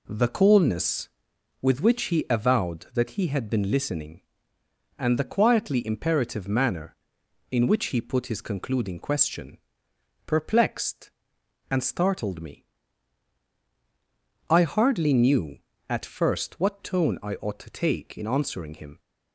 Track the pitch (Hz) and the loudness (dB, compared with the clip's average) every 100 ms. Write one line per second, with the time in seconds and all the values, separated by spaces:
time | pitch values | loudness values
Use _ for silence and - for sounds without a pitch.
0 | - 107 120 - 196 208 151 90 - - | -10 -2 -2 4 6 8 6 2 -4 -6
1 | - _ _ _ _ _ 131 127 196 247 | -10 _ _ _ _ _ 0 2 2 2
2 | - 165 - 113 117 123 90 85 - 120 | 0 -2 0 0 2 2 0 -4 -4 -2
3 | 120 - 175 139 110 113 98 135 - 82 | -2 -2 -2 -2 0 0 2 0 -2 -6
4 | 76 82 _ _ _ _ _ _ _ - | -6 -14 _ _ _ _ _ _ _ -4
5 | 127 120 - - 220 233 - 131 110 110 | 0 0 0 2 4 4 2 -2 -2 -2
6 | 165 156 120 107 92 110 131 85 78 _ | 0 0 0 -4 -2 0 0 -2 -8 _
7 | _ _ _ _ _ 123 123 214 - 123 | _ _ _ _ _ 0 2 0 0 -4
8 | - 127 - 107 - 98 - 131 101 87 | -2 -4 -4 -8 -4 -6 -2 -4 -2 -6
9 | - 143 - - 69 - _ _ _ _ | -4 -2 -2 -4 -12 -18 _ _ _ _
10 | _ _ - 156 - 226 185 - - - | _ _ -2 -2 2 2 2 -2 -10 -10
11 | - _ _ _ _ _ _ 131 - - | -20 _ _ _ _ _ _ -2 -2 0
12 | 185 190 104 82 80 - _ _ _ _ | 0 0 -4 -6 -10 -14 _ _ _ _
13 | _ _ _ _ _ _ _ _ _ _ | _ _ _ _ _ _ _ _ _ _
14 | _ _ _ _ _ 170 165 - 247 208 | _ _ _ _ _ 2 4 2 2 2
15 | 151 131 120 139 78 69 _ _ - 120 | 2 4 6 4 0 -10 _ _ -6 -6
16 | - - 160 90 - - 190 - - 180 | -6 -2 0 0 -6 -2 -4 -2 -6 0
17 | 156 95 104 101 107 - - - 170 82 | 0 0 -6 -4 -6 -6 -14 -4 -2 -2
18 | - - 107 135 139 - 78 76 73 73 | -6 -8 -2 -2 -2 -6 -10 -10 -14 -16
19 | _ _ _ | _ _ _